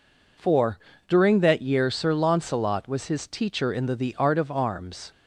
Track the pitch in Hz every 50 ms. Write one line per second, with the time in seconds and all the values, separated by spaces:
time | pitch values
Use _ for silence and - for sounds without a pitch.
0 | _ _ _ _ _ _ _ _ - 185 160 135 120 113 101 - _ - - _
1 | _ _ 170 180 185 202 214 202 175 165 156 - 127 131 135 131 131 131 - -
2 | - 160 156 151 156 160 170 170 - - 135 120 110 104 104 98 - - 135 131
3 | - - 156 143 - _ - - 226 202 - - 139 123 95 123 131 123 127 117
4 | 131 123 - - 139 143 156 165 156 139 139 135 131 117 98 - 92 90 85 -
5 | - - _ _ _